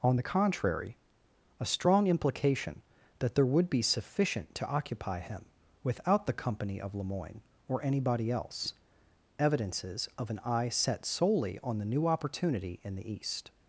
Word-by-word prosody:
On 125 0 +6
the 125 - +2
contrary, 190 +5 +1 0.6
a - - -3
strong 195 +2 +5
implication 140 -5 +1 0.4
that 125 -3 -1
there 140 -1 +7
would 165 +8 +4
be 130 -7 +2
sufficient 195 - +1
to - - -4
occupy 120 -10 -3
him 90 - -10 0.4
without 190 +11 +2
the - - 0
company 105 -4 -4
of 100 0 -7
Lemoyne 100 +2 -6 0.3
or 130 +2 -2
anybody 125 -4 +1
else: 125 - -3 0.6
evidences 110 -11 0
of 125 -3 -5
an 105 -3 -4
eye 120 +2 0
set 115 - +2
solely 190 0 +2
on 120 -5 -3
the 105 - -4
new 145 +9 +1
opportunity 145 - -1
in 100 -1 -7
the 95 +3 -9
East. 105 - -5
125 Hz, 155 wpm, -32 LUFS, 105-150 Hz, 0.6 s, there